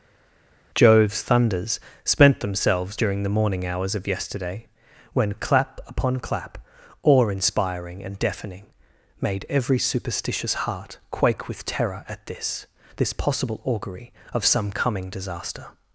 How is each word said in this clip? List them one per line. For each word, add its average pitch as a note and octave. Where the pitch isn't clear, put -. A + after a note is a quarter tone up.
Jove's A2
thunders A2
spent -
themselves F#2+
during G2+
the G2
morning G2+
hours F#2+
of F2+
yesterday F#2
when G#2+
clap -
upon C3
clap, -
awe C3
inspiring F#2
and G2
deafening, G2
made G2+
every C3+
superstitious -
heart -
quake -
with -
terror G2
at -
this -
this -
possible -
augury A2
of A#2+
some G#2
coming F#2+
disaster. F#2